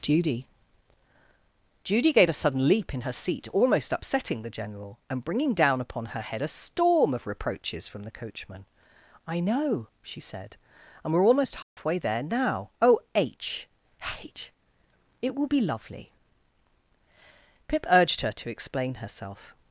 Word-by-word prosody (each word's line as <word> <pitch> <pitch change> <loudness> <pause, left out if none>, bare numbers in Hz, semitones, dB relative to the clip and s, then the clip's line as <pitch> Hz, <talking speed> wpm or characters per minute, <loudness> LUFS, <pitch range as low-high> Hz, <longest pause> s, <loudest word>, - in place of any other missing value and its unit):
Judy 150 -5 0 1.4
judy 240 +11 +2
gave 175 - +7
a 165 - 0
sudden 135 -2 +4
leap 195 -6 +2
in 125 - -5
her 125 +1 -6
seat, 175 +8 +2
almost 250 +6 +3
upsetting 260 - +1
the 115 - -9
General, 105 0 -11
and 130 -1 -6
bringing 245 - -1
down 140 -7 +3
upon 120 -1 -8
her 115 - -8
head 110 +4 -7
a 150 - -2
storm 340 - +3
of 120 - -9
reproaches 100 0 -5
from 105 - -12
the 110 - -13
coachman. 100 -4 -13 0.6
"I 170 +1 -4
know!" 225 - -1 0.2
she - - -11
said; - - -3 0.5
"and 160 0 -3
we're 180 +3 +4
almost 260 +4 +4
halfway 160 +3 -5
there 115 -9 -3
now. 245 - -2
Oh 470 -2 +6 0.2
h - - -2 0.6
h! - - -14 0.7
it 255 +1 -3
will 290 +1 -2
be 285 -1 +1
lovely." - - -6 1.5
Pip 310 0 -3
urged 180 -2 +6
her 110 - -2
to 120 - -6
explain 130 +3 -1
herself. 100 -3 -7
155 Hz, 150 wpm, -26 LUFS, -, 1.5 s, gave